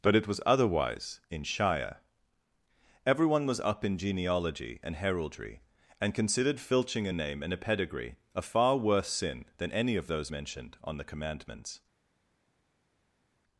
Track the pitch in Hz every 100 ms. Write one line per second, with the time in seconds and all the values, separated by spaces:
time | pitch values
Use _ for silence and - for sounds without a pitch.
0 | 101 107 101 98 - 131 117 82 62 57
1 | - - _ 80 71 - 101 78 53 -
2 | _ _ _ _ _ _ _ _ _ _
3 | - 135 160 151 139 120 101 107 101 92
4 | 98 92 90 90 85 73 58 58 - 80
5 | 98 90 78 - 52 55 _ _ _ _
6 | 104 101 110 - 127 139 - 127 123 120
7 | 101 85 76 71 78 90 - 107 87 67
8 | 58 - _ 92 - 113 123 135 107 101
9 | - - 87 64 - - 85 107 123 104
10 | 80 80 71 73 71 67 60 - - 76
11 | 71 76 78 73 - 55 - - _ _
12 | _ _ _ _ _ _ _ _ _ _
13 | _ _ _ _ _